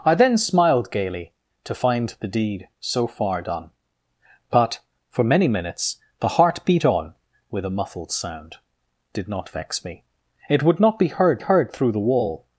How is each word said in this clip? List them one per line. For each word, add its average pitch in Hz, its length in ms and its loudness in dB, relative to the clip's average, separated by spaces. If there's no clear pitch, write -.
I 160 120 4
then 240 220 4
smiled 170 520 2
gaily, 90 440 -6
to - 120 -6
find 120 440 -2
the - 80 -6
deed 104 400 -4
so - 260 -4
far 95 360 -4
done. 82 280 -8
But, 120 300 2
for 123 120 0
many 151 240 2
minutes, 101 500 -4
the 117 100 -2
heart - 360 0
beat 175 200 2
on 80 280 0
with 95 140 -4
a 95 40 -4
muffled 95 420 -6
sound. 80 440 -10
Did 98 160 -6
not 95 200 -6
vex - 360 -10
me; 85 180 -12
it 143 140 2
would 165 180 2
not 220 180 4
be 180 80 2
heard 151 380 0
heard 175 360 2
through 127 180 0
the 107 80 -2
wall. 110 460 -2